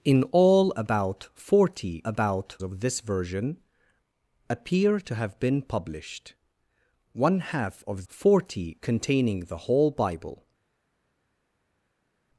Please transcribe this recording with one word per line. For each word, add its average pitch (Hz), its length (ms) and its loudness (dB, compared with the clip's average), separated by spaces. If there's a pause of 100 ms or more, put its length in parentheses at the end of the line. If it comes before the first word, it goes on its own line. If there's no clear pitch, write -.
In 135 280 4
all 190 460 6
about 104 560 -2
forty 104 720 0
about 104 560 -2
of 95 180 -8
this 123 220 -4
version 98 560 -4 (920)
appear 202 480 0
to 180 160 -8
have 110 260 -6
been 135 220 0
published, - 760 -10 (760)
one 165 280 0
half 135 460 -6
of 92 200 -8
forty 110 760 0
containing 113 640 0
the 85 220 -10
whole 143 240 4
Bible. 87 560 -6 (1900)